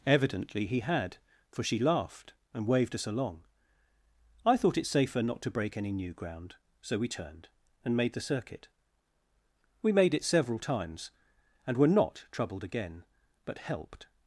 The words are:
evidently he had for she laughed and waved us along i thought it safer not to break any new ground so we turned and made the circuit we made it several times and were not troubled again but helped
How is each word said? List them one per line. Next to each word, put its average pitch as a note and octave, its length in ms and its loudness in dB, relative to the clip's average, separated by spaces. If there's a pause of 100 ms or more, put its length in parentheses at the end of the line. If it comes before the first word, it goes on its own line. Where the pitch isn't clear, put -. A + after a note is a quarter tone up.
evidently C3 600 2
he A#2 160 -2
had G#2+ 360 -2 (340)
for - 120 -6
she - 160 0
laughed C3 540 0 (200)
and G#2+ 140 -2
waved B2+ 280 2
us - 120 -6
along G#2 360 -4 (1000)
i A3+ 120 6
thought F3 200 2
it D#3+ 100 -2
safer C3 360 2
not A#2+ 200 -2
to - 80 -4
break G#2+ 260 -4
any G#2 140 -4
new F#2 220 -4
ground E2+ 420 -12 (260)
so - 160 -4
we A2+ 120 -2
turned D#2+ 400 -12 (360)
and A#2+ 120 0
made A#2+ 180 0
the C3 60 -6
circuit - 480 -6 (1120)
we A3 100 4
made F#3+ 220 6
it D3+ 100 -2
several A#2+ 340 2
times F2 520 -6 (560)
and B2 120 -2
were C#3+ 100 8
not F3+ 440 2
troubled G2 320 -6
again F2+ 400 -8 (420)
but - 140 -10
helped - 480 -10 (200)